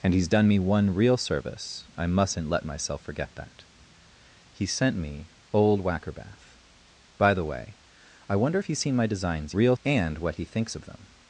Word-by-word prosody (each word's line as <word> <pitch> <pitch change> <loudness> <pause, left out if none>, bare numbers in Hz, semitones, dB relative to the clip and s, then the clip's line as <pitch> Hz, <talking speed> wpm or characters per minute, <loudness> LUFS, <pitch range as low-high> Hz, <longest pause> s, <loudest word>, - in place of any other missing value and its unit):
And 95 -2 +3
he's 90 -1 +2
done 105 +4 +5
me 105 -1 +5
one 100 +2 +3
real 120 +7 +4
service - - -5
I 85 - -3
mustn't 90 -3 +1
let 85 - -1
myself - - -5
forget - - -9
that. - - -16 0.9
He 100 - -5
sent 130 +7 +1
me 75 -2 -9 0.2
old 105 -2 +4
Wackerbath. 85 -8 -7 0.6
By 100 0 +6
the 90 -4 -3
way, 75 - -9 0.5
I 100 - -1
wonder 135 - +2
if 195 - -2
he's 155 -3 -2
seen 140 -3 0
my 115 -2 +3
designs 85 -7 -4
real, 120 +8 +4
and 95 - +1
what 85 -1 -4
he 85 - -6
thinks 110 +5 -4
of - - -13
them." - - -19
100 Hz, 185 wpm, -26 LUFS, 85-110 Hz, 0.9 s, By